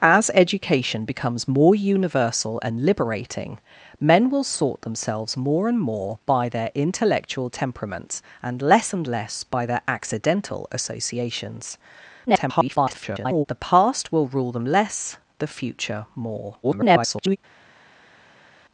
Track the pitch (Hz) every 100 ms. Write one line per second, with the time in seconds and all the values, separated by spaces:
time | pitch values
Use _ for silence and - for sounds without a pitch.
0 | 160 190 226 185 180 196 - 139 123 113
1 | 110 - 127 120 - 131 160 214 196 196
2 | 180 139 117 - 110 113 117 113 147 208
3 | 120 104 - - - - _ - - -
4 | 151 175 254 277 262 - 139 - - 113
5 | - 110 110 131 131 156 220 240 143 107
6 | 98 110 - 131 120 117 113 139 151 -
7 | 220 127 - - 123 - 131 - 104 87
8 | - - - - 123 123 139 214 - 185
9 | 156 117 107 - - 127 120 120 - 120
10 | - 110 147 190 - 95 - 127 - 113
11 | - 120 120 - 107 113 - - _ -
12 | - - - 151 135 - 165 - 131 -
13 | - 101 123 147 143 - - 180 214 269
14 | - 165 139 135 123 120 123 180 208 -
15 | - - _ _ 151 - 127 - - 107
16 | 107 - 113 107 101 - - 196 226 170
17 | 117 104 185 196 _ _ _ _ _ _
18 | _ _ _ _ _ _ _